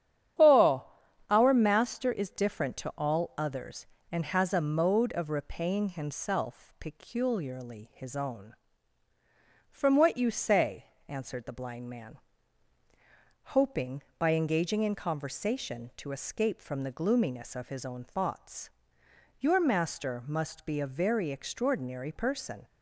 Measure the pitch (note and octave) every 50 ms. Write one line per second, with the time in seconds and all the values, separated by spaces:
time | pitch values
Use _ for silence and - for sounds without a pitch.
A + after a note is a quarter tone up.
0 | _ _ _ _ _ _ _ - D#4 D4+ C#4 B3 G3 D#3 C3+ C3 - - - _
1 | _ _ _ _ - - G#3 G#3+ A#3+ C4 C4+ B3 A3 G#3 G3+ G#3+ A#3+ - - -
2 | - B3+ - - G3+ F#3 _ - G3 G3+ - - D#3 B2+ - - - C#3 - -
3 | D3+ D3 D#3 E3 F3 - - - D#3 D3+ C3 B2+ B2 - - - - - - _
4 | _ - - E3+ E3 - - F#3 F#3+ F3+ G3+ F3 D#3 D3 D3+ D#3+ E3 F3+ G3 A3
5 | A#3+ A3 - F#3+ D#3+ D3 D#3 C#3+ - - - - E3+ F3 F#3+ G#3 G#3 G3 F3+ E3+
6 | D3 D3 - - - - G3 E3 A2+ A#2+ - - - - _ _ - - - _
7 | - - - A#3 B3 B3+ A#3+ G3 D3+ C3 B2+ C3 B2+ A#3+ - G#3+ G#2+ - _ -
8 | C3+ B2+ A#2+ C#3+ C#3+ C#3 A#2+ G#2+ G2 A2+ - _ _ _ _ _ _ _ _ _
9 | _ _ _ _ _ _ _ _ _ _ _ _ _ _ _ - - C#4 C#4 C#4
10 | D#4 E4+ - - B3 A#3 - - - - G#3 F#3 C#3 A2 F#2+ - - _ _ _
11 | _ - C#3+ C3+ B2+ - - B2 A#2 - B2 B2+ B2+ B2 A#2+ A#2+ B2 A#2+ B2 A#2+
12 | A2+ A2+ C3 - _ _ _ _ _ _ _ _ _ _ _ _ _ _ _ _
13 | _ _ - _ _ _ _ _ _ - - C4+ C#4 C4+ - - B2+ B2+ C3 C#3+
14 | _ _ _ _ E3+ D#3+ D#3+ D#3+ D#3+ D3+ D#3+ D#3+ F3 E3+ G#3+ G#3+ A3 G#3 G#3 -
15 | - F3+ D#3+ D3 C#3+ C3 - - - G3+ B3 C4 - - B2+ A#2+ A#2 B2 _ -
16 | - C#3 C#3 - - - - - G#3+ A3+ - - - - D3 C3+ C3+ C3+ B2+ -
17 | D#3+ G3 A#3+ B3 G#3 C#3 B2 A#2+ A#2 - - B2+ B2+ - C#3 C3 - C3 B2 B2
18 | B2 - _ F#3+ F#3+ D3+ - - _ - - - - - _ _ _ _ _ _
19 | _ _ _ _ _ _ _ _ - D4 F4+ F#4+ F4 C#4+ G#3+ F3+ E3+ - - -
20 | - C3+ B2 A#2+ A#2 C#3 D3+ D#3+ D#3+ - - - _ - D3+ D3 C#3+ C3+ C3 C#3+
21 | F3+ G#3 A#3 A3+ F3+ D3 C3+ - - - - - A#3 C4+ C4+ E3+ B2+ B2 B2+ B2+
22 | C3 D3 - - - B3+ C#4 - - - A2 G#2 - _ _ _